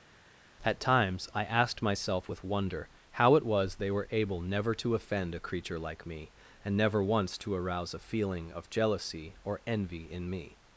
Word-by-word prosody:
At - - +1
times 105 -8 +4
I 105 - +1
asked 120 +3 +2
myself 100 -3 0
with - - -8
wonder 95 -1 -2 0.2
how 120 +5 +8
it 150 - +4
was 95 -4 +2
they 100 -1 -2
were 100 0 -1
able 100 -6 0
never 100 +5 0
to 115 0 +1
offend 95 -5 -3
a - - -8
creature 90 -2 -5
like 80 0 -8
me, 80 -2 -11 0.3
and 100 -1 0
never 105 -1 +4
once 100 -3 +2
to 105 -3 -4
arouse 90 -1 -2
a - - -8
feeling 95 -7 -3
of 85 +1 -11
jealousy 100 -8 -1
or 100 +1 -4
envy 90 -8 -3
in 90 +1 -7
me? 95 -2 -8
100 Hz, 185 wpm, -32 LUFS, 90-105 Hz, 0.3 s, how